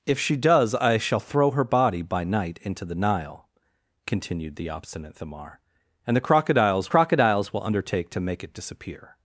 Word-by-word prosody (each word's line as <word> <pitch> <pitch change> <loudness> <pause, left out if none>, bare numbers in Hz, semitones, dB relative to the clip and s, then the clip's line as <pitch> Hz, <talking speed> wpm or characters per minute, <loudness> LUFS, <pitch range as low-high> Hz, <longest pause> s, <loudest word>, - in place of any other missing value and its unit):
"If 140 -2 0
she 150 - +1
does, 145 -5 +4
I 120 -2 +3
shall 110 - -1
throw 145 -1 +1
her 140 0 0
body 125 -7 +1
by 90 +1 -4
night 90 -2 -3
into 100 0 -8
the 85 -1 -9
Nile," 90 -6 -3 0.6
continued 80 -4 -6
the 85 +2 -8
obstinate 80 -1 -12
Thamar, 75 -2 -15 0.5
"and 120 +1 +2
the 125 - -3
crocodiles 125 - +3
crocodiles 110 - +3
will 105 - -5
undertake 100 -5 -3
to - - -6
make 90 -1 -6
it - - -14
disappear." - - -14
100 Hz, 175 wpm, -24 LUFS, 85-125 Hz, 0.6 s, does